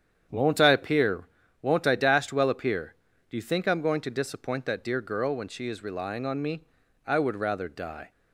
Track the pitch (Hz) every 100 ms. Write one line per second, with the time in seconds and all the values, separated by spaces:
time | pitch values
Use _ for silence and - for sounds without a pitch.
0 | _ _ _ 107 147 151 151 135 - 151
1 | 117 87 - _ _ _ 127 127 151 120
2 | 135 139 139 139 135 - 131 95 78 _
3 | _ _ _ 120 - 175 190 175 156 156
4 | 139 120 135 - - 131 127 107 117 127
5 | 107 104 135 135 101 - 123 104 104 90
6 | 95 110 135 135 147 160 _ _ _ _
7 | - 147 139 101 104 101 87 71 85 78
8 | - _ _